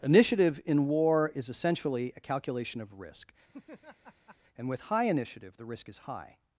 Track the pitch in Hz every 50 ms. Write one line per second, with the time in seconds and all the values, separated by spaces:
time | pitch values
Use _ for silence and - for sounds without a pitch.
0 | - 135 156 208 240 - 240 196 185 165 143 - - - 151 143 143 143 151 156
1 | 160 160 160 156 151 156 - 139 123 - 120 - - 170 170 - - 151 131 120
2 | 123 127 - - - - 139 139 - - 127 123 117 - - 117 110 101 104 95
3 | 92 78 73 - - - _ _ _ _ _ 285 _ - 285 - _ 311 - _
4 | _ 247 _ _ _ - 208 _ _ _ _ - 120 131 131 - - - 214 220
5 | 247 233 175 139 117 - - 107 104 92 _ - 117 113 117 - - - 101 -
6 | - - 127 95 76 - - _ _ _ _